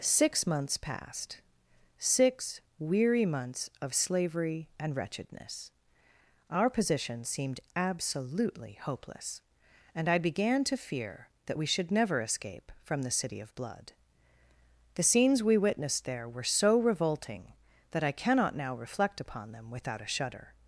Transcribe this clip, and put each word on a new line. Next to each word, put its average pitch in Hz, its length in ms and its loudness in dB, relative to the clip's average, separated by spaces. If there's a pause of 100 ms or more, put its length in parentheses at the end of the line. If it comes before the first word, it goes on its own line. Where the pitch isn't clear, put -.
Six - 440 4
months 143 300 -2
passed; - 640 -10 (580)
six - 600 2 (200)
weary 226 440 4
months 131 460 -2 (140)
of 131 100 -6
slavery 165 720 0 (120)
and 151 160 -2
wretchedness. - 760 -8 (800)
Our 208 220 2
position 139 520 0
seemed 135 360 -4 (160)
absolutely 165 1040 -4
hopeless, - 600 -8 (520)
and 160 160 -2
I 170 80 6
began 202 460 2
to 262 240 -2
fear 113 400 -8 (180)
that - 140 -4
we 156 80 0
should 175 260 0
never 196 300 2
escape - 500 -6 (100)
from 143 200 -4
the 127 100 -2
City 104 300 -4
of 107 160 -16
Blood. 117 340 -10 (1040)
The 175 80 0
scenes 247 400 6
we 220 140 6
witnessed 185 480 0
there 120 240 -6
were 120 160 -8
so 214 340 6
revolting, 156 720 0 (400)
that 156 140 0
I 135 80 2
cannot 247 420 2
now 131 220 -4
reflect 196 420 -2
upon 110 320 -10
them 113 180 -14
without 120 320 -6
a 107 60 -10
shudder. - 460 -6 (140)